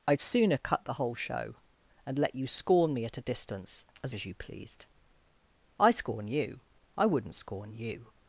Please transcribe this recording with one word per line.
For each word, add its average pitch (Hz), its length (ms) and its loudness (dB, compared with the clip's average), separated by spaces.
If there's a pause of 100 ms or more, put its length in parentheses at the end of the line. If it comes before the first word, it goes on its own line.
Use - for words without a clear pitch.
I'd 147 140 4
sooner 220 380 6
cut - 280 -2
the 123 80 -6
whole 120 220 -2
show, 117 400 -6 (500)
and 135 120 -4
let 143 180 0
you 135 120 -4
scorn 170 460 4
me 117 120 -2
at 113 120 -8
a 131 40 -8
distance - 640 -4 (180)
as 127 120 -4
as 104 120 -8
you 92 80 -8
pleased.' - 520 -12 (960)
'I 214 120 8
scorn 110 360 -2
you!... 123 320 -2 (380)
I 196 80 2
wouldn't 160 300 0
scorn 104 380 -4
you.' 113 380 -8 (160)